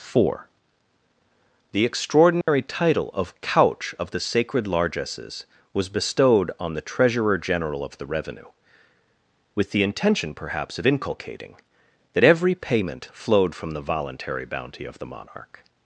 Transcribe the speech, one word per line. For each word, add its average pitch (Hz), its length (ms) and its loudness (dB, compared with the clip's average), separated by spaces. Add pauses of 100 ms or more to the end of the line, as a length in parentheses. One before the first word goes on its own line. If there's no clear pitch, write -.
Four, - 480 0 (1200)
The 104 120 4
extraordinary 156 760 4
title 131 500 0
of - 280 -4
couch - 580 2
of 87 100 -4
the 90 100 -4
sacred 117 460 0
largesses 82 800 -4 (300)
was 95 140 0
bestowed 104 600 4 (100)
on 85 140 -4
the 76 80 -4
treasurer 113 560 2
general 80 460 -2
of - 160 -10
the 69 80 -10
revenue, 71 420 -6 (1040)
with 101 160 0
the 101 140 2
intention 101 500 0
perhaps 78 460 -8
of 87 80 0
inculcating, 82 720 -4 (560)
that 95 100 4
every 170 320 4
payment 92 580 -4
flowed 98 400 2
from 80 200 -8
the 78 80 -6
voluntary 69 600 -6
bounty 64 420 -10
of 60 120 -14
the - 80 -12
monarch. - 580 -16 (220)